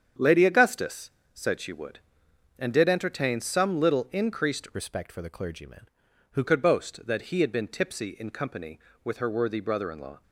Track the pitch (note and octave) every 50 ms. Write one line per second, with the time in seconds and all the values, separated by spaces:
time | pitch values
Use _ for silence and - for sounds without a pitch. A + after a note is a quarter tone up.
0 | _ _ _ - B2+ C#3+ E3 E3 F3+ F#3 E3+ B3 B3+ - - - F#2 - - -
1 | - - _ _ _ _ _ - - A#2+ F#2 - - - F2 D2+ D2+ C#2 - -
2 | _ _ _ _ _ _ _ _ _ _ _ - C3 A#2+ A#2+ D3 E3 F3 F#3 F3
3 | - F3 - - C#3+ C3 A#2+ A2+ - - - F3+ F#3+ G3+ F#3 D3+ D#3 E3+ D3+ B2+
4 | A#2 - - F#3+ G#3+ A3+ - - D#3 D3+ C3+ - - - _ G2 - - - F#2+
5 | E2+ - - F#2 E2+ E2 - - G2 F2 E2 - D2+ C#2 - - - _ _ _
6 | _ _ _ _ _ _ _ C#3 C3 - E3 C3+ C3 F3 C#3+ F#2+ - - - -
7 | - - A2+ G#2+ - - F3+ F3+ D#3+ A#2+ G#2 A#2+ G#2+ - - - F#3 - - -
8 | A2+ G2 F2 _ A2+ G#2+ - - C#3+ B2+ - G2+ E2+ D#2 D#2+ _ _ _ _ _
9 | _ A#2+ A2+ - A#2+ A#2 G#2+ A#2 A#2 A2+ G#2+ G#2+ F#2+ A2+ G#2+ G#2 G2+ F2 D#2+ D2+
10 | C#2 C2+ C#2+ - _ _